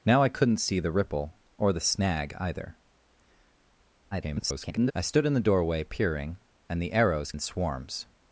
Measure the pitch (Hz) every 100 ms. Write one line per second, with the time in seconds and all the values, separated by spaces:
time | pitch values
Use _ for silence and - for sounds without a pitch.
0 | - 127 139 - 123 107 - 92 82 90
1 | 98 73 73 - _ - 104 82 - -
2 | 98 80 76 - 90 - - - _ _
3 | _ _ _ _ _ _ _ _ _ _
4 | _ 98 78 71 - 69 - 80 123 -
5 | 87 151 147 139 107 95 82 80 78 -
6 | 98 76 73 90 _ _ _ 85 85 110
7 | 110 76 73 - - - 85 67 64 -
8 | - _ _